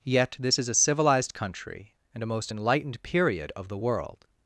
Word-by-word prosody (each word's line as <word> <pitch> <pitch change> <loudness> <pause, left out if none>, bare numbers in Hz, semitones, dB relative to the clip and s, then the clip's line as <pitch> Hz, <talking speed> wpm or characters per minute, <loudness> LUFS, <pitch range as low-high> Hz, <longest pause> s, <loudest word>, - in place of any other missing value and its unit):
Yet 130 -2 +1
this 130 +2 +3
is 125 -3 -3
a - - -4
civilized 140 +3 +4
country 100 +1 -10 0.2
and 115 -1 -8
a 115 - -5
most 110 0 -5
enlightened 120 +4 -1
period 165 - 0
of 95 -1 -11
the 100 0 -10
world! 120 +2 -5
120 Hz, 190 wpm, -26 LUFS, 105-130 Hz, 0.2 s, civilized